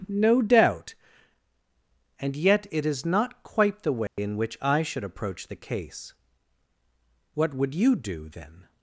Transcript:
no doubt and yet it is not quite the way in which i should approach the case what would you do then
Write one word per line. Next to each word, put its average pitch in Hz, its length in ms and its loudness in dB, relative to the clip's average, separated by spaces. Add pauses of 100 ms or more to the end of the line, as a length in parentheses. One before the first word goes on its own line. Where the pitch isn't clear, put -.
no 214 340 4
doubt 202 540 4 (1200)
and 139 180 -4
yet 196 360 2
it 156 140 -2
is 143 200 -2
not 202 380 -2
quite 208 400 0
the 156 80 2
way 110 320 -4
in 104 140 -2
which 110 240 -2
i 143 200 2
should 143 220 -6
approach 98 460 -8
the 101 80 -10
case - 560 -8 (1200)
what 151 180 0
would 135 220 -2
you 226 220 2
do 82 320 -8
then 80 400 -18 (140)